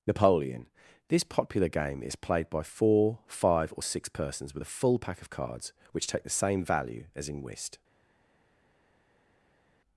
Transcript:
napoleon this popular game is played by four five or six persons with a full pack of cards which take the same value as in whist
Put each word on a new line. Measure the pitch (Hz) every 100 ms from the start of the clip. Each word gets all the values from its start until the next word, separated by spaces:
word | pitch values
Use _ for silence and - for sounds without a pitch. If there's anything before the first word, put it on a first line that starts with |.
| -
napoleon | 104 98 87 67 60 60 _ - _ _
this | 170
popular | - - 120 104 85
game | 78 71 69
is | 57
played | - - 85 82
by | 78
four | 78 - 110 107 107 117 _
five | - 95 85 80
or | -
six | - - -
persons | - 73 - 69
with | 71
a | 65
full | - 127 123
pack | - 90
of | -
cards | - 64 60 - _ _
which | - -
take | -
the | -
same | - 98 98
value | 90 80 62 57 - 65
as | 71
in | 73
whist | 64 50 - - _ _ _ _ _ _ _ _ _ _ _ _ _ _ _ _ _ _ _ _ _